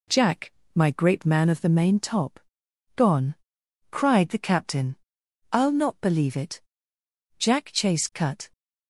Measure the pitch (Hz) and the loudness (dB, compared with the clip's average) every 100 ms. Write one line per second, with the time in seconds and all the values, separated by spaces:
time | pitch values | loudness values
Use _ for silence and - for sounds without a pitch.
0 | _ - 220 170 - _ _ 170 156 - | _ 0 0 -2 -12 _ _ 0 0 2
1 | 170 190 156 156 165 160 175 165 175 202 | 0 2 0 2 2 0 2 2 2 0
2 | - 220 147 - _ _ _ _ _ - | -2 -4 -6 -10 _ _ _ _ _ 0
3 | 233 151 131 - _ _ _ _ _ - | 2 2 -2 -6 _ _ _ _ _ -2
4 | 277 226 170 214 - 175 - 139 131 131 | 2 2 2 -4 -2 -2 -2 -6 -4 -8
5 | _ _ _ _ _ 233 277 285 294 - | _ _ _ _ _ 0 0 0 -2 -2
6 | 196 160 143 135 156 - _ _ _ _ | -2 0 -2 -4 -10 -14 _ _ _ _
7 | _ _ _ _ 220 269 - - 202 160 | _ _ _ _ 0 0 -2 -4 -2 -2
8 | - - 156 147 - _ _ _ | -4 -4 -4 -4 -16 _ _ _